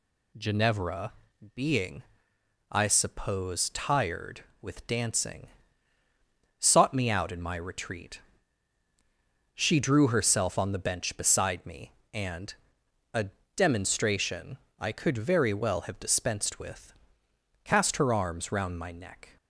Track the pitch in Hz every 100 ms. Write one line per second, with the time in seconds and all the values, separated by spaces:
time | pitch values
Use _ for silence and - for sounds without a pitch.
0 | _ _ _ - 107 104 113 104 87 87
1 | 107 - _ _ 104 - 143 123 92 71
2 | - _ _ _ _ _ _ 104 104 -
3 | 104 - - 98 92 87 - - - 143
4 | 110 87 98 - - _ 98 - - 117
5 | 117 - - - - - _ _ _ _
6 | _ _ _ _ _ _ - 165 185 131
7 | 120 101 87 87 87 87 87 - - 87
8 | 87 - _ _ _ _ _ _ _ _
9 | _ _ _ _ _ - - 160 123 147
10 | 139 113 - - 92 - 98 98 95 90
11 | - - - - 95 90 90 73 - _
12 | _ 110 95 85 101 - _ _ _ _
13 | _ 117 98 _ _ - 185 113 95 -
14 | 113 101 - 87 - 135 _ _ 104 -
15 | 175 120 120 180 120 101 113 87 - 101
16 | - - 123 104 - - 87 - - -
17 | _ _ _ _ _ _ - 208 185 -
18 | 135 110 92 85 - 101 92 87 85 85
19 | 87 - - _